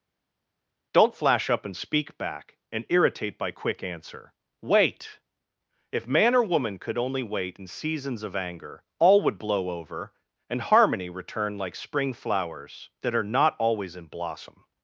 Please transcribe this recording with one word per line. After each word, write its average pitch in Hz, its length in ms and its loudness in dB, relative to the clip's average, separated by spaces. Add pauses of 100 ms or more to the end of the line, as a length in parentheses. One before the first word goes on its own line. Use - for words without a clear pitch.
(920)
Don't 214 220 6
flash 131 360 2
up 120 140 0
and 98 120 -8
speak - 420 -4
back, 78 400 -8 (140)
and 113 180 -4
irritate 139 480 0
by 92 140 -4
quick - 320 -4
answer. 80 480 -12 (280)
Wait! 147 600 0 (720)
If 113 160 -4
man 190 260 2
or 254 80 4
woman 135 380 0
could 113 180 -4
only 131 240 -2
wait 98 380 -4
in 92 80 -10
seasons 135 560 -6
of 95 100 -6
anger, 87 480 -6 (160)
all 190 240 8
would 127 160 2
blow 101 320 0
over 85 420 -6 (360)
and 123 140 -4
harmony 131 460 4
return 104 480 -4
like 95 200 -4
spring 139 360 -2
flowers, 87 760 -4 (120)
that 120 120 -2
are 113 100 2
not 131 360 2
always 107 340 0
in 87 120 -12
blossom. 85 580 -8 (200)